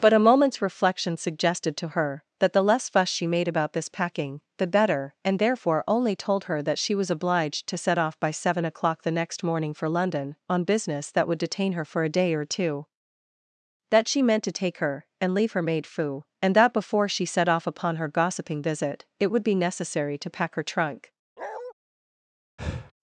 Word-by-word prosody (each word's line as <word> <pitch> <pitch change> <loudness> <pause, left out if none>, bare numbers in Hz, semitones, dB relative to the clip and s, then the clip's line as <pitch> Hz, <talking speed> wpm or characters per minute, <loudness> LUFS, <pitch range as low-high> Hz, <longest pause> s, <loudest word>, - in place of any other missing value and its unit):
But 215 0 +8
a 220 - +8
moment's 255 +2 +6
reflection 185 -2 0
suggested 170 -1 -1
to 170 - -5
her 150 -2 -2 0.2
that 190 -2 +3
the 195 - +5
less 215 +5 +3
fuss 190 -2 +4
she 175 - -1
made 170 +1 +1
about 160 -3 0
this 165 -1 -3
packing 160 -6 -5 0.2
the 190 - +1
better, 175 -8 +2
and 195 +1 +1
therefore 210 -8 +1
only 220 -1 +2
told 195 0 -1
her 155 -5 -2
that 150 0 -1
she 210 - +1
was 195 -2 -1
obliged 175 -3 0
to 180 - -4
set 175 0 +1
off 160 -1 -1
by 155 - 0
seven 175 +1 -1
o'clock 160 0 -2
the 165 - -1
next 165 +4 -3
morning 160 -3 -2
for 160 - -4
London, 155 -4 -2
on 180 -1 +1
business 175 -7 -1
that 170 -3 +2
would 170 -1 0
detain 190 +4 -2
her 165 -3 -4
for 165 +2 -2
a 160 - 0
day 180 +1 +2
or 150 -1 -2
two,.,. 150 -3 -3 1.0
that 220 +1 +6
she 280 - +3
meant 220 -3 +4
to 195 - -2
take 175 +2 -3
her, 150 -2 -3
and 185 -1 +1
leave 220 +3 +2
her 185 - -1
maid; 160 -2 -1
fu 145 -3 -5 0.2
and 190 0 +3
that 230 +3 +8
before 210 -1 +1
she 180 0 0
set 175 0 +2
off 165 0 +2
upon 170 0 -2
her 160 -1 -3
gossiping 165 -1 -1
visit, 150 -2 -3
it 200 +1 +1
would 240 -2 +2
be 210 -2 +2
necessary 175 -5 -2
to 170 +4 -9
pack 170 -2 -4
her 160 - -2
trunk. - - -3
175 Hz, 205 wpm, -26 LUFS, 160-195 Hz, 1.0 s, But